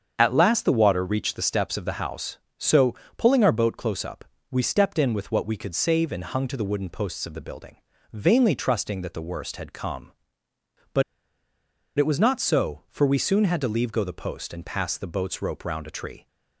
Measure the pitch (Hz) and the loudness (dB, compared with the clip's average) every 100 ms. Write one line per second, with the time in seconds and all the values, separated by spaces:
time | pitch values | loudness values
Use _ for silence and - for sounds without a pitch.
0 | _ - 117 127 190 233 - 120 104 92 | _ 2 4 6 4 4 2 6 6 4
1 | 92 107 - - - 107 98 - 90 90 | 0 -2 -2 -6 -2 -2 -2 -4 -6 -4
2 | 78 65 - - _ _ - 151 131 - | -6 -6 -12 -14 _ _ 2 4 4 0
3 | - - 233 269 202 117 117 - 113 98 | -20 0 2 6 4 4 0 0 -4 -4
4 | - - - _ _ 127 - - 196 - | -8 -10 -18 _ _ -2 0 2 2 2
5 | 135 107 - 110 104 107 104 - - 165 | 0 0 0 -2 0 -4 -4 -4 0 0
6 | 165 92 87 131 135 131 98 101 92 - | 0 -4 -4 -4 -2 -2 -2 -2 -4 -4
7 | 101 - 85 78 76 67 - - _ _ | -4 -4 -8 -8 -10 -12 -12 -20 _ _
8 | _ 110 123 247 240 135 - 113 - 98 | _ 0 4 6 4 2 0 -2 -2 -4
9 | 87 - 82 85 67 - 76 - 92 67 | -4 -6 -6 -6 -8 -10 -12 -8 -8 -8
10 | 80 _ _ _ _ _ _ _ _ 139 | -12 _ _ _ _ _ _ _ _ -2
11 | - _ _ _ _ _ _ _ _ - | -2 _ _ _ _ _ _ _ _ 0
12 | 147 139 220 269 - 147 87 76 _ - | 2 4 2 2 0 2 0 -6 _ 0
13 | 139 139 - 202 202 165 127 110 120 113 | 2 2 2 2 2 2 0 0 0 0
14 | 92 - 95 73 - 85 - 101 90 - | -2 -4 -8 -8 -10 -10 -6 -4 -4 -4
15 | 90 95 92 - 92 78 90 80 76 - | -4 -2 -4 -4 -4 -4 -6 -6 -8 -10
16 | 69 55 _ _ _ _ | -10 -12 _ _ _ _